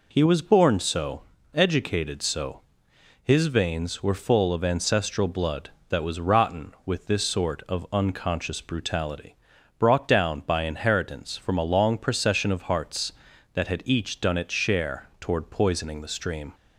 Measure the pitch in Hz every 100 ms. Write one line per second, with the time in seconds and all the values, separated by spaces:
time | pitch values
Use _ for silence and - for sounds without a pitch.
0 | _ 139 156 175 - 208 170 101 - 85
1 | 71 67 - _ _ 151 185 151 - 90
2 | 73 71 - 80 67 - _ _ _ _
3 | _ _ - 147 160 123 87 82 87 -
4 | 98 95 - 117 92 87 90 87 - 107
5 | - - 95 90 85 71 - _ _ 87
6 | 82 85 85 110 107 82 73 - - 87
7 | - 104 - 104 87 73 - 90 87 101
8 | 98 - 90 82 - 92 - 82 - 85
9 | 76 73 - _ _ _ _ _ 113 135
10 | - 113 85 76 - 80 80 78 113 101
11 | 82 71 - - - 92 82 90 107 113
12 | - 120 110 98 104 92 - 87 73 -
13 | - - - - _ - 90 87 - 127
14 | - - 98 87 85 - - 95 76 64
15 | - _ - 85 76 - 101 85 80 76
16 | 76 - 90 78 71 - _